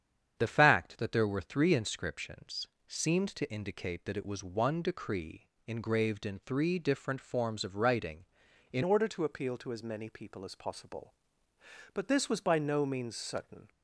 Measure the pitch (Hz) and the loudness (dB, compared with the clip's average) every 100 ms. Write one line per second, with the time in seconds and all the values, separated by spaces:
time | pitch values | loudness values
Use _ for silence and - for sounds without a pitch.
0 | _ _ _ _ 117 - 147 101 - - | _ _ _ _ 0 8 8 8 2 -6
1 | 113 117 107 98 - 139 170 143 107 - | 0 2 2 0 -4 2 4 4 2 -4
2 | 87 - - - - - - _ _ - | -6 -6 -12 -12 -10 -10 -10 _ _ -4
3 | 156 175 196 - 147 107 98 - 92 87 | 2 2 0 -4 -4 -4 -6 -4 -4 -4
4 | - 101 98 101 95 92 123 165 170 - | -4 -4 -4 -6 -4 2 2 2 -2 -4
5 | - 98 80 87 _ _ - 113 110 110 | -4 -2 -4 -12 _ _ -8 -6 0 2
6 | 110 104 104 98 - 131 165 180 151 139 | 2 0 -6 -8 -4 0 0 2 2 0
7 | - 131 - 127 117 110 107 101 120 120 | -2 -6 -2 0 0 -2 -6 2 4 4
8 | 87 78 - _ _ _ _ 127 175 208 | -2 -10 -18 _ _ _ _ -2 4 4
9 | 220 - 151 - 131 123 135 117 113 110 | 4 0 -2 -2 -4 -4 -6 -6 -4 -6
10 | 110 - 107 - 95 - 98 - 92 80 | -6 -10 -12 -10 -10 -6 -8 -8 -10 -12
11 | - _ _ _ _ _ - - - - | -12 _ _ _ _ _ -20 -20 -8 -8
12 | 196 269 - 220 - 160 147 147 143 131 | 2 2 2 0 4 4 4 2 2 -2
13 | 120 107 - 110 - - 101 _ | -4 -8 -6 -6 -8 -20 -20 _